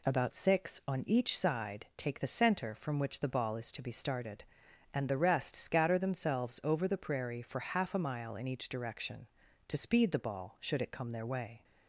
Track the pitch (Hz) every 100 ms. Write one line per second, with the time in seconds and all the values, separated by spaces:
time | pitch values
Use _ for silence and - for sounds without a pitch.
0 | - 127 123 - - 190 - - - 135
1 | - 226 247 - 175 123 107 104 - -
2 | 151 - 135 - 233 202 113 110 - 147
3 | 139 - 135 127 110 113 - - 123 -
4 | - 127 117 104 - - - - _ 139
5 | 135 135 175 156 - - - 165 160 185
6 | 190 180 160 131 123 - 151 156 185 190
7 | - 139 123 120 120 - - 180 185 196
8 | 151 120 117 107 131 127 - 127 117 -
9 | - 110 110 _ - _ - 151 - 240
10 | 220 139 113 98 92 - - 143 123 -
11 | 120 117 113 127 113 113 _ _